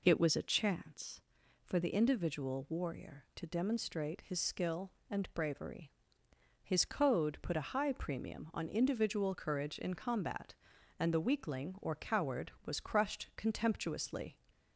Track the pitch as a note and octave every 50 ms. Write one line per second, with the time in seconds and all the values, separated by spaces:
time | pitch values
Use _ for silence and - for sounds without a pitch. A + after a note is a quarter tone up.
0 | - F#3 E3+ - E3 D#3+ - D3 - - - - - G#3 F3+ - - - - -
1 | - - - - _ _ _ _ _ _ _ _ _ - - F3 E3 - - G#3
2 | A3+ A#3 C4+ G#3 F3 D#3+ - - C3+ C3+ C3 C3+ C3+ _ D#3+ E3+ F3+ E3+ - -
3 | - - - C#3+ - _ _ - - D#3+ - E3+ F3 G3+ A3+ A3+ - - - E3
4 | D3+ D3+ E3+ - - - F3+ E3+ - - - - F3+ E3+ D#3+ E3+ G3 F#3+ _ _
5 | _ _ - G3+ F#3+ - - - D#3+ D3+ C#3 - - - - - - - _ _
6 | _ _ _ _ _ _ - _ _ _ _ _ _ - F#3+ F3 - - - -
7 | C#4+ C#4+ A#3+ F3 D#3 D3+ D3+ - - - E3 D#3+ C3+ - - C4+ D4 D4 B3+ -
8 | - - C#3 - - E2+ - - D3+ D#3 - - - - - G#3+ B3+ C4 C4+ G#3+
9 | A3 G#3 - G#3 G3 F#3+ F#3+ - - E3 D3 C#3+ C#3+ D3+ - - - F#3 F3+ -
10 | - B3 A#3+ A3 D#3+ C3 - - - - - _ _ - - - - _ _ -
11 | E3 E3+ E3 D#3+ E3 A3+ D4 C#4 - E3 C3+ C3 C3+ F3 F#3 F#3+ - D#3+ D3+ -
12 | - - A3+ G3+ E3 C3+ B2 B2+ D#3+ - - - - - D3 - - - - G#3
13 | G#3+ - - - - - _ - - A3+ G#3+ - A3+ A3+ G#3 - - E3+ D3+ -
14 | - - - - - - - _ _ _ _ _ _ _ _